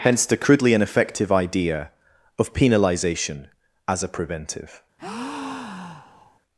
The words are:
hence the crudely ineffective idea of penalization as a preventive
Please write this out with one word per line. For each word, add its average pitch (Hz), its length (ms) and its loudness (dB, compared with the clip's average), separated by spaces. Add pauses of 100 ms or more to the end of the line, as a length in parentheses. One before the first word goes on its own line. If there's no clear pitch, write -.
hence 123 240 4
the 117 100 2
crudely 131 380 4
ineffective 104 580 0
idea 87 600 0 (480)
of - 140 0
penalization 90 960 2 (360)
as 92 160 -2
a 95 60 -6
preventive - 760 -10 (1800)